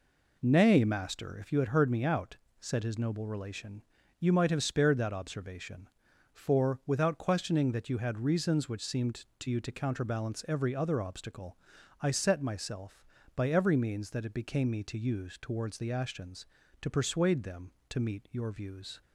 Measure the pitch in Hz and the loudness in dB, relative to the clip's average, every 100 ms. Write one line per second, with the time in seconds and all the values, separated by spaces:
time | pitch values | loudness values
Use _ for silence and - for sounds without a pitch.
0 | _ _ _ _ 123 151 226 180 107 104 | _ _ _ _ 6 8 10 8 6 0
1 | 92 - 95 98 101 143 127 151 135 120 | -4 -10 -10 -12 -2 0 4 4 4 4
2 | 139 143 90 - _ _ - 120 113 110 | 2 0 -4 -16 _ _ -4 -2 -2 -2
3 | 117 107 110 107 98 98 104 104 _ _ | -2 -2 -6 -6 -8 -10 -12 -16 _ _
4 | _ _ 170 180 170 160 - - 147 131 | _ _ 4 4 4 2 0 4 4 4
5 | 110 98 92 107 90 92 - 90 95 _ | 0 -4 -8 -10 -10 -12 -12 -14 -16 _
6 | _ _ _ - - 135 131 127 - 135 | _ _ _ -10 2 4 4 0 -2 2
7 | 160 156 - 180 - 160 135 117 - 120 | 2 0 0 0 2 2 4 0 -2 -2
8 | 120 107 131 170 175 156 139 113 - 131 | -2 -2 0 2 2 0 0 -8 -4 -2
9 | 120 113 - _ - 120 113 - 139 127 | -2 -4 -14 _ -4 -4 -4 -4 -4 -2
10 | 117 113 110 107 - 151 131 135 165 143 | -2 -2 -4 -6 -4 -2 0 0 0 0
11 | 92 - - - 90 - _ - - _ | -2 -8 -14 -12 -14 -16 _ -20 -20 _
12 | 143 131 - 165 135 104 - 98 98 - | -2 0 2 2 0 -4 -8 -10 -12 -20
13 | - _ - - 131 165 190 143 117 104 | -20 _ -10 -2 2 4 4 2 2 -2
14 | 104 120 110 120 113 143 127 110 101 113 | -6 -6 -6 -6 -4 0 0 -2 -6 -4
15 | 120 104 92 - - 113 113 - 117 123 | -2 -2 -6 -12 -6 -4 -4 -6 -4 -4
16 | 127 - 90 92 - _ _ _ 135 143 | -4 -8 -12 -14 -20 _ _ _ -2 0
17 | 131 165 175 165 95 87 92 _ _ 139 | 0 2 2 2 -2 -10 -14 _ _ -2
18 | 113 101 _ 123 113 101 98 95 95 - | 0 -2 _ -6 -6 -6 -10 -10 -14 -16
19 | _ | _